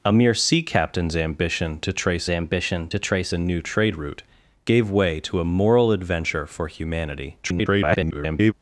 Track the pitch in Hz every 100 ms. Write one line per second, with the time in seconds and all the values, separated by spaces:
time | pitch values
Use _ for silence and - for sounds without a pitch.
0 | 101 110 120 110 - 165 165 - 78 92
1 | 85 82 80 76 85 - 82 76 - 92
2 | 98 87 - 85 85 90 - 87 80 101
3 | - 98 87 87 87 87 - - 110 78
4 | 73 - _ _ _ _ - 117 107 98
5 | 92 80 - 92 85 90 104 120 117 101
6 | 90 85 82 80 76 - 78 - 80 82
7 | 78 69 67 - - 87 101 101 85 -
8 | 80 73 76 78 107 -